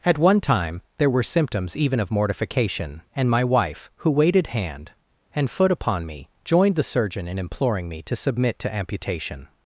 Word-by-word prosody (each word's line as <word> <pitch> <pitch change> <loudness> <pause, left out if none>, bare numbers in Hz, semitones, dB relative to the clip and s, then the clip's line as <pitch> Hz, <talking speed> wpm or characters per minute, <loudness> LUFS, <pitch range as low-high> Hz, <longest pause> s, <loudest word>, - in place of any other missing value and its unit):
At 175 -2 +4
one 190 +6 +6
time 90 - 0 0.2
there 145 -3 +4
were 130 0 +2
symptoms 120 - 0
even 140 -4 +1
of 105 -4 -3
mortification, 100 -7 -1
and 130 -3 +1
my 120 +1 +3
wife, 125 -1 0
who 160 - +1
waited 165 +5 +4
hand 85 - -6 0.4
and 140 -4 0
foot 190 0 +3
upon 95 - -1
me, 75 -4 -13 0.2
joined 185 +1 +4
the 150 - +3
surgeon 100 -9 -1
in 90 - -6
imploring 95 -1 -2
me 80 -1 -9
to - - -3
submit 125 -3 0
to - - -3
amputation. 90 -8 -5
115 Hz, 180 wpm, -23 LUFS, 90-145 Hz, 0.4 s, one